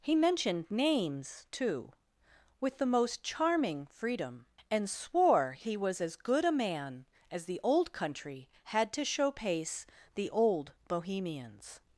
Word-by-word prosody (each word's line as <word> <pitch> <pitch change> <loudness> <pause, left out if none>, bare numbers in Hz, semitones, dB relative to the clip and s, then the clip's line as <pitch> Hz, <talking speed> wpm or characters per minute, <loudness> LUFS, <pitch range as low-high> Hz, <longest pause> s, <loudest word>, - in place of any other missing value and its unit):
He 310 - +3
mentioned 315 - +3
names, 210 - 0
too, 255 -3 -3 0.7
with 270 0 -2
the 275 - +2
most 240 -1 +2
charming 305 - +1
freedom, 135 - -5 0.2
and 210 -2 +1
swore 325 - +4
he 215 +11 -5
was 190 -2 -2
as 165 -1 -3
good 260 - +1
a 345 - +5
man 150 - -2 0.2
as 175 -2 -7
the 180 0 -5
Old 320 - +3
Country 140 -5 -7 0.2
had 220 0 +1
to 295 - -1
show 280 0 +2
PACE 175 -11 -3 0.3
the 200 -1 -2
Old 200 -10 +2 0.2
Bohemians. 170 - -6
200 Hz, 140 wpm, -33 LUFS, 160-265 Hz, 0.7 s, a